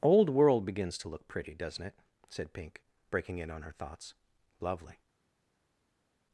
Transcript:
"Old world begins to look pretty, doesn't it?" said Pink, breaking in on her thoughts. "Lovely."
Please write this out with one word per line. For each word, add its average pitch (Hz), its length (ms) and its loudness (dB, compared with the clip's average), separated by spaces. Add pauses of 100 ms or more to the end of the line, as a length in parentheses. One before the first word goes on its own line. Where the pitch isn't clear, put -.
"Old 185 260 8
world 131 360 6
begins 92 340 -4
to - 100 -10
look 78 180 -10
pretty, 80 260 -8
doesn't 82 320 -8
it?" 98 100 -10 (340)
said - 240 -8
Pink, 80 280 -12 (280)
breaking 92 280 -4
in 82 140 -8
on 80 100 -10
her 78 120 -12
thoughts. - 400 -12 (460)
"Lovely." 85 420 -6 (1300)